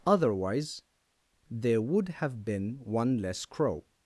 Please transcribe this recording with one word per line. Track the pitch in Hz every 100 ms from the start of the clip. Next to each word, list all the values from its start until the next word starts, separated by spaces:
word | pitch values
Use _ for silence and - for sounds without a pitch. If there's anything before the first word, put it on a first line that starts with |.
Otherwise | - 196 139 98 92 120 151 - _ _ _ _ _ _ _
there | 117 120 113
would | 113 190 185
have | 160 147 120
been | 104 101 101 135
one | 117 113 120 123
less | 92 92
Crow. | - - 139 78 _ _